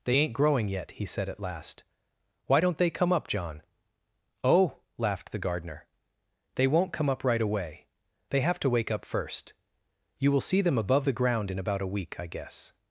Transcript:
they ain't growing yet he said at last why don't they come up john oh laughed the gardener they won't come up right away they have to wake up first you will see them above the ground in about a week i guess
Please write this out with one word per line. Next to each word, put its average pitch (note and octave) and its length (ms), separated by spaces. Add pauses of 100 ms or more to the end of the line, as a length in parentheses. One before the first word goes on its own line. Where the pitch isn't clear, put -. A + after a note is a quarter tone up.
they B2+ 120
ain't C#3 180
growing C3+ 360
yet F#2 220
he - 140
said F#2+ 240
at - 100
last F2+ 440 (600)
why C#3+ 160
don't F3+ 160
they F3 120
come F3 220
up E3+ 160
john E2 360 (800)
oh E3 340 (200)
laughed G#2 340
the G#2+ 80
gardener F2 480 (680)
they C3 120
won't E3+ 260
come D3 160
up C3+ 140
right A#2+ 180
away G2 460 (420)
they C#3 120
have E3 200
to C#3 80
wake A#2 220
up G#2+ 140
first - 480 (640)
you C#3 140
will C#3 100
see G3 200
them E3 160
above C3 300
the C#3 80
ground A2+ 380
in F#2+ 80
about G2 220
a G2 60
week F#2+ 320
i E2+ 80
guess - 460 (180)